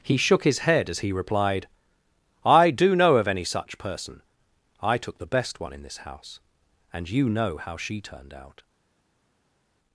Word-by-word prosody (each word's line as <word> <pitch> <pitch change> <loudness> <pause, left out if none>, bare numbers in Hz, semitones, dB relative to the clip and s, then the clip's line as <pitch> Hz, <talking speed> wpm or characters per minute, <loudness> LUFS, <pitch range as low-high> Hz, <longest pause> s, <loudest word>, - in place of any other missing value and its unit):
He 135 - 0
shook 185 +8 +3
his 150 -7 +2
head 155 - +2
as 85 - -5
he 105 -3 -4
replied, 95 0 -2 0.8
"I 170 +1 +7
do 185 +3 +3
know 175 -1 +6
of 105 - 0
any 95 -3 -2
such 85 - -6
person. - - -10 0.6
I - - 0
took - - -13
the - - -11
best - - -3
one 65 - -11
in 70 0 -17
this 70 - -13
house, - - -16 0.5
and 85 0 -10
you 130 +3 0
know 110 -2 -3
how 85 -1 -12
she 105 +3 -8
turned 70 -7 -18
out." 70 0 -21
100 Hz, 175 wpm, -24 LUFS, 85-140 Hz, 0.8 s, I